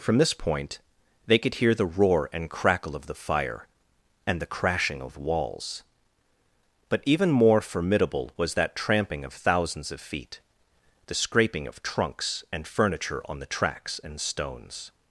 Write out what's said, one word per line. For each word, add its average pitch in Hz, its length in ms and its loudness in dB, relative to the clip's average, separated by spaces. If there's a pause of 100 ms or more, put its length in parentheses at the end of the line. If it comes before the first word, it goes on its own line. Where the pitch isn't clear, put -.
From 113 160 2
this 151 160 4
point 73 460 -4 (480)
they 113 100 6
could 120 180 0
hear 117 200 4
the 104 100 2
roar 87 480 4
and 82 160 -6
crackle 90 460 0
of 71 100 -10
the - 80 -10
fire 69 540 -4 (580)
and 90 140 -2
the - 120 -8
crashing 90 480 0
of 65 160 -12
walls; 71 680 -4 (1040)
but - 160 0
even 165 240 4
more 113 320 8
formidable 85 720 0
was 85 200 -2
that 85 200 0
tramping 98 480 0
of 67 80 -10
thousands 87 600 0
of 69 100 -10
feet, - 400 -10 (640)
the - 80 -8
scraping 92 540 0
of - 160 -14
trunks - 680 -4
and 82 140 -6
furniture 87 640 -2
on 76 80 -8
the 67 160 -10
tracks - 500 -4
and 76 160 -12
stones. 62 720 -8 (180)